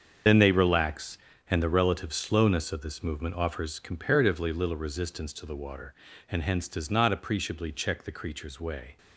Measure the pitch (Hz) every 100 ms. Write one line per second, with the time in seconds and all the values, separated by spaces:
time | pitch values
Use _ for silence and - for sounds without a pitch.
0 | _ _ 107 107 101 92 90 85 78 73
1 | - - _ _ _ 90 82 90 90 85
2 | 78 - - 107 110 87 - 76 78 -
3 | 82 73 82 87 85 - 80 - - 82
4 | - 147 113 85 85 80 87 78 78 76
5 | 87 - 78 - 78 73 69 67 69 _
6 | - - _ 90 78 92 - - 76 110
7 | 117 95 - 104 - 82 82 - - 85
8 | - - 85 78 76 67 82 71 65 -
9 | _